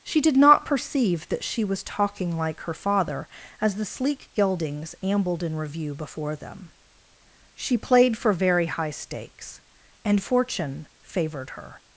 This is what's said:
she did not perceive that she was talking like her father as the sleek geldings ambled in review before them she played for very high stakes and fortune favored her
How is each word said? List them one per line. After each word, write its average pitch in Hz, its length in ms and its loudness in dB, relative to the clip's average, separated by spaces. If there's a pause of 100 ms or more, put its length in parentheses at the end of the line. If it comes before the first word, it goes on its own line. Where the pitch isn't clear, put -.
she - 180 0
did 285 140 4
not 285 300 8
perceive 226 640 0
that - 140 -4
she - 200 -4
was 196 200 -2
talking 180 520 -2
like 160 260 -2
her 160 120 -6
father 160 540 0 (320)
as 208 160 0
the 208 100 -2
sleek - 500 -4
geldings 160 680 -2
ambled 185 400 0
in 160 140 -2
review 151 380 -4
before 151 420 -6
them - 340 -14 (840)
she - 220 -2
played 247 400 6
for 220 160 2
very 175 340 2
high 160 260 -4
stakes - 680 -12 (440)
and 208 180 2
fortune 160 680 -2 (140)
favored 156 480 -4
her - 300 -14 (160)